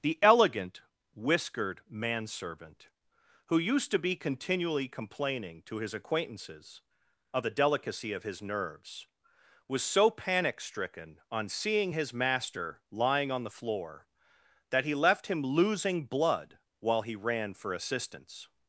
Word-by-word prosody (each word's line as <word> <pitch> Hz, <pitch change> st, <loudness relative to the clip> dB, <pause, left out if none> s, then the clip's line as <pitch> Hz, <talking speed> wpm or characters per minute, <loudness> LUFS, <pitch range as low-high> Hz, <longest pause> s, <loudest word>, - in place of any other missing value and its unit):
The 155 Hz, +2 st, +1 dB
elegant, 210 Hz, -, +7 dB, 0.3 s
whiskered -, -, 0 dB
manservant, 115 Hz, 0 st, -6 dB, 0.6 s
who 165 Hz, -, +4 dB
used 250 Hz, +10 st, +1 dB
to -, -, +4 dB
be 180 Hz, +1 st, 0 dB
continually 155 Hz, -1 st, -1 dB
complaining 110 Hz, -, -5 dB
to 110 Hz, -, -8 dB
his 110 Hz, 0 st, -5 dB
acquaintances 110 Hz, -, -5 dB, 0.5 s
of -, -, +1 dB
the -, -, -1 dB
delicacy -, -, +1 dB
of -, -, -7 dB
his -, -, -7 dB
nerves, 105 Hz, 0 st, -6 dB, 0.6 s
was 135 Hz, -1 st, -1 dB
so 210 Hz, +3 st, +6 dB
panic 185 Hz, -5 st, 0 dB
stricken 80 Hz, -2 st, -8 dB
on 110 Hz, -3 st, -3 dB
seeing 210 Hz, -4 st, +1 dB
his 155 Hz, -6 st, -3 dB
master 130 Hz, 0 st, -1 dB
lying 135 Hz, +5 st, +2 dB
on 130 Hz, -1 st, -2 dB
the 110 Hz, -, -7 dB
floor, 110 Hz, -1 st, -7 dB, 0.6 s
that 130 Hz, +2 st, +3 dB
he 150 Hz, -1 st, 0 dB
left 165 Hz, +7 st, +5 dB
him 185 Hz, -6 st, -1 dB
losing 175 Hz, +4 st, +2 dB
blood 150 Hz, +7 st, 0 dB, 0.2 s
while 115 Hz, 0 st, +2 dB
he 115 Hz, 0 st, -7 dB
ran 110 Hz, -1 st, -2 dB
for -, -, -6 dB
assistance. -, -, -6 dB
135 Hz, 135 wpm, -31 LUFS, 110-170 Hz, 0.6 s, elegant